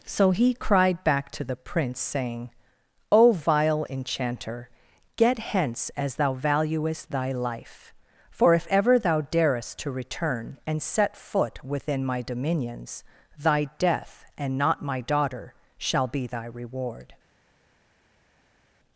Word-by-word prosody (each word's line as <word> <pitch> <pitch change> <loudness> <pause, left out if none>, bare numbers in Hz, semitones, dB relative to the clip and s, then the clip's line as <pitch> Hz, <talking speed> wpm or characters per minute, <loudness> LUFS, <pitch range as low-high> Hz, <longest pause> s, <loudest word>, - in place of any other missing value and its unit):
So 195 -2 +3
he 240 +7 +4
cried 185 -6 +3
back 140 -3 +1
to - - -6
the 130 -1 -4
prince, 130 0 -3
saying, 120 -3 -3 0.6
"O 230 +3 +9
vile 155 -4 +2
enchanter, 125 -2 -5 0.5
get 235 +1 +4
hence 180 - -1
as 140 -2 -3
thou 140 -3 +1
valuest 155 +3 -1
thy 130 -1 -2
life, 125 -2 -7 0.4
for 170 - +5
if 170 0 +1
ever 210 +6 +5
thou 170 -9 +1
darest 145 -6 0
to 145 - -4
return 130 0 -5
and 155 0 -2
set 205 +7 +1
foot 200 - -3
within 140 0 -3
my 125 -1 -2
dominions 125 - -4 0.3
thy 150 0 +2
death 180 -2 -1
and 135 -2 -3
not 140 +1 +2
my 135 -3 -3
daughter 135 -2 -2 0.2
shall 130 - +1
be 125 0 -4
thy 120 -1 -7
reward!" 120 - -8
140 Hz, 130 wpm, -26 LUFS, 125-165 Hz, 0.6 s, O